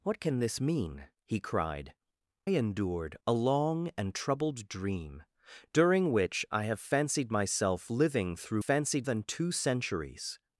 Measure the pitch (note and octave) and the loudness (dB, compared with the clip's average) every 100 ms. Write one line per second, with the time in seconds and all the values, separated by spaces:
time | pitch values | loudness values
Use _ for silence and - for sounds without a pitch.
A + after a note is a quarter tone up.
0 | F#3+ G#3+ E3 B2+ A#2 - C3+ E3 E2+ C#2+ | -4 -2 0 2 0 0 0 0 -2 -6
1 | C#2+ _ _ G#2+ - G#2 D#2+ D2 C#2 - | -16 _ _ -4 0 0 0 -4 -10 -16
2 | _ _ _ _ - F3+ A2 G2 F#2+ F2 | _ _ _ _ 0 0 2 0 0 0
3 | D#2+ D#2+ - A#2+ A#2+ C#3+ D3+ D#3+ E3+ - | -4 -4 0 2 4 4 2 0 -2 -4
4 | G2 - - C#3 D#3 B2+ G#2 F#2+ G2 F#2 | -6 -4 -2 0 -2 -4 -10 -6 -4 -4
5 | D#2 C#2+ - _ - - - D3 F3 F#3 | -6 -14 -18 _ -20 -20 0 4 6 4
6 | F3+ A2 F2+ - - G#2+ G#2+ G#2+ - C#3+ | 4 4 2 0 -2 -2 0 -4 0 0
7 | D3 - A#2+ G#2+ G2 - G2 F2+ - A#2+ | 2 0 0 0 0 2 2 2 -2 2
8 | D#3+ B2 F2+ E2+ - A2 G#2 C#3+ D3 D3 | 2 4 0 -4 -2 -2 2 0 2 -2
9 | B2 A2 G#2 - E3+ - C#3+ B2 - F2+ | 0 -2 -4 -4 -2 0 0 0 -2 -4
10 | C#2 B1+ - - _ | -6 -10 -12 -12 _